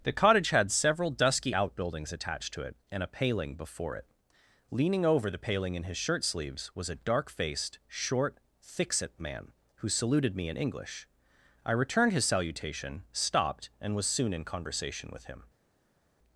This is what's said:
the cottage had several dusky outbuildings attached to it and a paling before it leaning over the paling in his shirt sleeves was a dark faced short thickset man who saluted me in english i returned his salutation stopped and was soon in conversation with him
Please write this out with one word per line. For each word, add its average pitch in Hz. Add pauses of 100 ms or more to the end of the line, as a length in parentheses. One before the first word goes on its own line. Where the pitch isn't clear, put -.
the -
cottage 208
had 104
several 156
dusky 127
outbuildings 87
attached 80
to 78
it 65 (120)
and 98
a 87
paling 82
before 80
it - (640)
leaning 180
over 151
the 90
paling 95
in 85
his 90
shirt 165
sleeves 73
was 90
a 87
dark 117
faced -
short - (240)
thickset -
man 67 (260)
who 110
saluted 120
me 87
in 78
english - (580)
i 117
returned 202
his 139
salutation 80 (100)
stopped - (100)
and 104
was 101
soon 117
in 80
conversation 78
with -
him 62 (920)